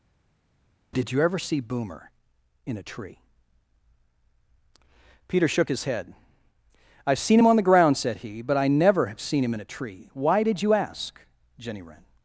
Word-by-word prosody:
Did 130 -1 -3
you 130 +3 0
ever 175 +2 +1
see 160 - -3
Boomer 120 -5 -9 0.5
in - - -6
a - - -12
tree?" - - -14 2.1
Peter 180 -3 +1
shook 170 0 +1
his 135 -6 -4
head. - - -6 0.9
"I've 135 -2 +1
seen 220 +1 +5
him 230 - +7
on 230 0 +7
the 210 -4 +1
ground," 175 -6 +7
said - - -3
he, 115 -1 -12
"but 140 +3 -1
I 135 0 +1
never 165 +9 +4
have - - -13
seen 145 -3 -2
him 120 -2 -2
in 110 - -7
a 100 - -16
tree. 110 -9 -12
Why 160 +10 +2
did 220 -4 -1
you 210 +1 +3
ask, 205 -4 -3 0.4
Jenny 115 -4 -11
Wren?" 80 -3 -21
140 Hz, 170 wpm, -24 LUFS, 120-185 Hz, 2.1 s, him